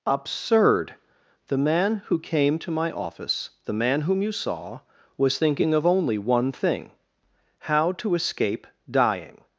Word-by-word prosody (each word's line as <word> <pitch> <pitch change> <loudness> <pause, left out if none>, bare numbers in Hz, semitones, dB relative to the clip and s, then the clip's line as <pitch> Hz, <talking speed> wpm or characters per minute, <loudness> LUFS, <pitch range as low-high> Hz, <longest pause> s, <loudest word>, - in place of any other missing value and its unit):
Absurd! 140 - +2 0.5
The 135 - -1
man 170 +10 +2
who - - +1
came 155 -2 +1
to 170 - -7
my 165 +1 -1
office, - - -4
the - - -4
man 125 +7 +1
whom 190 +5 +1
you 210 +2 -1
saw, 210 - -5 0.4
was 135 0 +2
thinking 155 +1 +2
of 155 +2 +2
only 175 - +3
one 120 +5 +1
thing: - - -2 0.7
how 155 +3 +2
to 185 0 -2
escape 170 - -1 0.2
dying! - - 0
155 Hz, 145 wpm, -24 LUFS, 135-175 Hz, 0.7 s, only